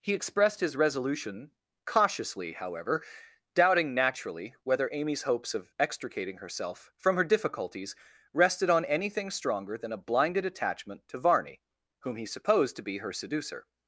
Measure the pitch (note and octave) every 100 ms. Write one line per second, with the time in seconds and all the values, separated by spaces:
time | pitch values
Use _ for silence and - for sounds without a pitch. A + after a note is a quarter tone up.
0 | - G3 - - G#3 - E3+ C3+ D3+ C#3
1 | C3 D3 G#2+ G2 D3+ _ _ _ - A3
2 | G#3 - G#2+ G2 E2+ - F#2 E2 F2 D#3
3 | - - - _ _ - F3+ F3 D#3 B2+
4 | C3 B2+ G#2+ E2 G#2 _ C3 C3 C3 D3
5 | D3+ C#3+ C#3 A#2+ - G#2+ F2+ - D3 -
6 | B2+ - F#2 F#2 F2+ - F2+ F2+ - _
7 | F#3+ F#3 E3 G#3+ - - F#2 F#2+ G2 -
8 | - _ _ D3 F3+ - F3+ E3 - D3+
9 | G3+ G#3 G3 - C#3 G2+ G2 G#2+ A2+ G#2+
10 | F#2 A#2+ D#3+ F3+ F#3 - G2+ F2 - G2
11 | _ B2+ D#3+ D3+ D2 C2+ _ _ _ _
12 | C3 A2 A2 - - G#3+ C3 - G2+ G2
13 | G#2 - G#2 D3+ - - _ _